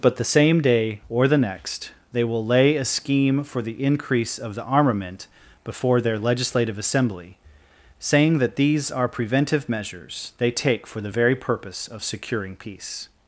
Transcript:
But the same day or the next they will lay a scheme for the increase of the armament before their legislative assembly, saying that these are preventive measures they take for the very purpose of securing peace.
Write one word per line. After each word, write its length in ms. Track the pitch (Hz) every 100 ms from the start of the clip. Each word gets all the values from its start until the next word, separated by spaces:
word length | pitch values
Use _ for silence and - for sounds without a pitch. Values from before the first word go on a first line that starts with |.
But 160 | 127 -
the 60 |
same 400 | 117 151 151 165
day 400 | 139 117 110 104 -
or 180 | 117 135
the 100 | 147
next 520 | 107 92 - - - - _
they 120 | 120
will 200 | 117 113
lay 320 | 110 123 139 151
a 80 |
scheme 600 | 127 - - 139 135 135
for 180 | 143 127
the 220 | 110 113
increase 540 | 139 143 - 123 113 -
of 180 | 113 104
the 80 |
armament 640 | 117 139 143 104 92 92 - _ - _
before 360 | - - 127 123
their 180 | 113 107
legislative 600 | 113 123 123 123 113 104
assembly, 580 | - 135 123 90 87 - - - _ _ - _
saying 380 | - 147 156 160
that 180 | 120 -
these 340 | 143 151 143
are 180 | 131 123
preventive 600 | - 110 131 143 151 135
measures 640 | 113 101 90 71 - - _
they 120 | 120
take 360 | 120 139 113 -
for 160 | 110
the 80 | 104
very 260 | 104 120
purpose 540 | 131 - 110 98 92 -
of 120 | 113
securing 500 | - 104 - 110 95
peace. 540 | 92 110 95 - - - _